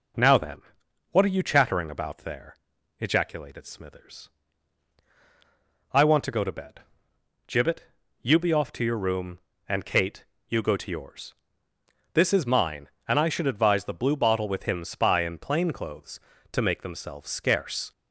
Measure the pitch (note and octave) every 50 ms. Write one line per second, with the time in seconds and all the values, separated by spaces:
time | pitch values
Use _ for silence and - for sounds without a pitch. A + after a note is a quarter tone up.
0 | _ _ _ A#2 A#2+ C3+ C#3 A2+ - D2 C#2+ - _ - _ _ _ _ _ _
1 | _ _ - F3 G3 G3 F#3 F#3+ F3 - - C#3+ B2+ - - F2+ E2 D#2 D2 -
2 | E2 D2+ C#2+ - - E2 D2+ C2+ - - - _ _ _ _ _ _ _ _ _
3 | G#2+ G2 - G2 F#2 - - E2+ D2 D2 C#2 D#2+ - - - - D#2+ D2 C2+ -
4 | _ - - - - _ _ _ _ _ _ _ _ _ _ _ _ _ _ _
5 | _ _ _ _ _ _ _ _ _ _ _ _ _ _ _ _ _ _ - C3+
6 | D3+ D3+ D#3 C#3+ - - A#2 A2+ G2 F#2+ E2+ - - - _ - - _ _ _
7 | _ _ _ _ _ _ _ _ _ _ - A#2+ B2 E3 E3 - - _ _ _
8 | _ _ _ _ _ A2+ D3 E3 E3 F3 D#3+ D3+ C#3+ - - - A#2+ A#2 A#2 A2
9 | F#2+ F#2 F#2 F#2 F#2 F2+ F2+ - _ _ _ _ _ - G2+ G2 - - - A2+
10 | F#2+ G2+ - - - _ _ _ _ _ A#2 A2+ G2+ A2 G2+ F#2+ - - F2 D#2
11 | C#2 - _ - - - _ _ _ _ _ _ _ _ _ _ _ _ _ _
12 | _ _ _ D3+ F#3 - G3+ F#3+ C#3 A#2 B2+ A#2+ F2+ D#2 D2+ D2 D2 - _ _
13 | _ - A#2+ C#3+ D#3 E3+ - - D#3+ C#3 A2+ G2+ A2+ G#2 G2+ G2+ - - F#2+ E2+
14 | B2+ C3+ D3+ C#3 B2 A2+ A2+ G#2+ G#2+ G2+ G2 F#2 - - F#2+ F2 E2+ - - _
15 | A2+ G#2 F#2 F2 F2 E2+ E2+ - - - C#3+ E3 F3+ E3+ D3 - - D#2 D2 D2+
16 | _ - - - _ _ _ _ _ _ - B2 A2+ F#2+ F2 - - F2+ E2+ -
17 | - - D2 C#2+ - - - - - C3 A2 D2+ C#2 - - - - - _ _
18 | _ _